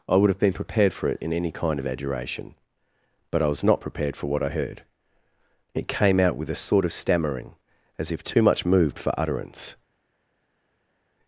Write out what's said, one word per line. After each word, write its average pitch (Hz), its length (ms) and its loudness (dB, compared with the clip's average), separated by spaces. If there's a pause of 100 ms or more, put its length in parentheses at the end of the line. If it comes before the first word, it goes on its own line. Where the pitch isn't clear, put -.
I 87 80 2
would 98 140 6
have 92 100 -2
been 98 140 2
prepared 101 400 0
for - 160 -2
it - 120 -2
in 82 120 -4
any 87 180 -2
kind 78 280 -2
of 65 60 -8
adjuration, 65 680 -6 (760)
but 80 120 0
I 76 60 2
was 73 160 -2
not 101 180 4
prepared 73 340 -6
for - 120 -6
what 69 160 -2
I 69 60 -2
heard. 69 360 -6 (920)
It - 140 -4
came 98 300 4
out 90 180 2
with 71 120 -6
a 80 60 -4
sort 98 300 2
of 85 80 0
stammering, 76 640 -2 (460)
as 82 120 -4
if 82 120 -4
too - 200 2
much 107 220 4
moved 87 340 2
for - 200 -2
utterance. 60 580 -6 (1500)